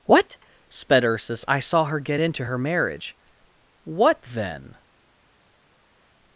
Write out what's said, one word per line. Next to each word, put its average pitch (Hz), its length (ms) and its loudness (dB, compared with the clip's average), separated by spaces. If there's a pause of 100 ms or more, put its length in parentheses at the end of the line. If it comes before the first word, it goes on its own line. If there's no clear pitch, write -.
"What?" - 320 4 (320)
sped - 340 2
Ursus. 113 440 -2
"I 139 120 0
saw 160 260 2
her 147 140 -4
get 147 220 -4
into 156 260 -2
her 123 140 -4
marriage." 123 580 -4 (680)
"What 202 380 0 (120)
then?" 85 420 -8 (1600)